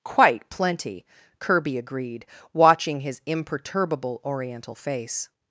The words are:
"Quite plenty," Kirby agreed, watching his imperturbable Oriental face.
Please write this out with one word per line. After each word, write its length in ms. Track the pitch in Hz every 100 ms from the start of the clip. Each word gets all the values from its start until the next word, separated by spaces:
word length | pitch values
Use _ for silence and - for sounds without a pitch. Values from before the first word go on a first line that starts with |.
"Quite 460 | - - 214 113 _
plenty," 560 | - 185 170 - 92 _ _ _ _
Kirby 400 | - 175 147 127
agreed, 480 | 120 135 123 117 - - -
watching 480 | 160 160 165 - 143
his 200 | 139 127 -
imperturbable 920 | 160 156 143 - 190 180 147 127 120
Oriental 480 | 143 139 127 120 117
face. 560 | 113 147 131 113 - - _ _